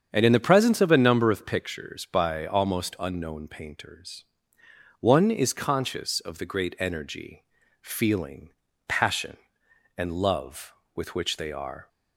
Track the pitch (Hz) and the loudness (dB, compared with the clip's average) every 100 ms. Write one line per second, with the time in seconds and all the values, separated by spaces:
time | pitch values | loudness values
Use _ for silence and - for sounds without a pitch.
0 | _ 104 117 120 - 190 233 220 185 156 | _ 4 6 6 6 6 6 2 6 6
1 | 123 120 113 98 - 110 - - - - | 6 6 4 0 -2 -6 -6 -14 -14 -14
2 | - 92 85 80 78 98 98 90 87 - | -4 0 0 -2 -2 0 0 -2 -4 -8
3 | 90 90 82 78 76 - 78 73 73 82 | -6 -6 -8 -10 -14 -14 -14 -16 -20 -20
4 | 87 - _ _ _ _ - - - _ | -18 -20 _ _ _ _ -20 -20 -20 _
5 | 107 143 214 220 127 - - 139 123 - | 4 6 6 2 -2 -2 -2 -2 -2 -6
6 | - - 85 82 87 98 90 - 92 82 | -6 -8 -8 -10 -6 -4 -4 -4 -6 -6
7 | 71 80 78 - _ _ _ _ - - | -10 -12 -14 -20 _ _ _ _ -14 -2
8 | 113 101 73 69 76 _ _ _ - - | 0 0 -4 -14 -20 _ _ _ -8 0
9 | 110 - - - _ _ _ _ _ - | 0 0 -8 -16 _ _ _ _ _ -8
10 | 87 85 98 82 67 71 - _ _ - | -6 0 0 0 -6 -16 -18 _ _ -12
11 | 82 90 87 - 78 71 67 69 - _ | -8 -6 -6 -6 -8 -8 -10 -14 -20 _
12 | _ | _